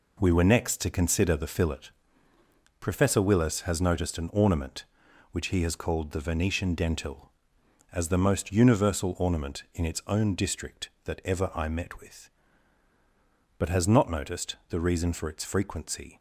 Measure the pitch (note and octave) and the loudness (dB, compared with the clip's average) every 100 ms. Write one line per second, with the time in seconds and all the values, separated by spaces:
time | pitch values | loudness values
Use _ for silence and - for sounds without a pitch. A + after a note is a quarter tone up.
0 | _ - F#2 E2+ F2+ A2+ - - F#2+ - | _ 0 4 6 6 4 2 -4 -4 0
1 | F2 - F2+ D#2 D#2 - E2+ C#2 - _ | 0 2 2 0 -2 -2 -2 -2 -14 _
2 | _ _ _ _ _ _ _ _ - - | _ _ _ _ _ _ _ _ -8 0
3 | C#3 A#2+ G2 F#2+ D#2+ - - E2 F2+ E2+ | 2 4 4 4 2 -4 -4 0 2 0
4 | D#2+ - E2 G2+ G#2 D#2+ C2+ - - _ | -2 -6 -4 2 4 2 -2 -14 -18 _
5 | _ _ _ - - F#2 E2 - - E2 | _ _ _ -8 -4 -2 -2 -4 -4 -4
6 | D2+ D#2+ D#2 E2 F#2+ - F#2 E2 E2 D#2+ | -4 -6 -4 -2 -2 -2 -2 -2 -2 -2
7 | D2 C#2 - _ _ _ _ _ _ F2+ | -6 -12 -20 _ _ _ _ _ _ -6
8 | E2 F2+ G2 F#2+ - G2 B2 G#2 G2+ F#2 | 0 2 2 0 0 6 6 6 2 0
9 | F#2+ F2+ F2+ E2 C#2 - - - E2 - | -4 -2 -2 -2 -4 -12 -14 -4 -4 -4
10 | - G#2 G#2+ F#2 G2 - - _ - _ | -4 -2 0 -2 -4 -4 -10 _ -18 _
11 | - E2 - F2+ F#2 - D#2 D#2+ F2 - | -10 -8 -4 -2 -2 -2 -4 -4 -6 -14
12 | - - - _ _ _ _ _ _ _ | -18 -20 -20 _ _ _ _ _ _ _
13 | _ _ _ _ _ _ E2 F#2 F2+ A#2 | _ _ _ _ _ _ 0 2 4 4
14 | - D#2+ C#2+ F2 - - _ F2 F2 F2 | 4 -4 -6 -8 -10 -12 _ -2 0 0
15 | E2+ E2+ D#2 - - F#2+ F#2+ D#2+ - - | 0 -2 -8 -8 -4 -4 -4 -8 -10 -12
16 | C#2 - | -12 -18